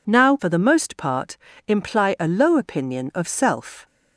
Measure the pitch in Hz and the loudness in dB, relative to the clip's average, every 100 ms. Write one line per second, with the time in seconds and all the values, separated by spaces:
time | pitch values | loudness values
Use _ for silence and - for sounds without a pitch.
0 | - 233 262 277 180 170 214 320 - - | 2 4 4 2 0 2 2 2 0 -8
1 | 147 131 - - - - - 208 - 220 | -4 -4 -6 -16 -20 -18 -2 -2 0 0
2 | 196 - 160 185 302 320 - 151 131 127 | 0 0 -2 2 2 2 0 -6 -4 -6
3 | 131 - 170 - 254 120 - - - _ | -6 -6 -6 -2 -2 -2 -8 -20 -20 _
4 | _ | _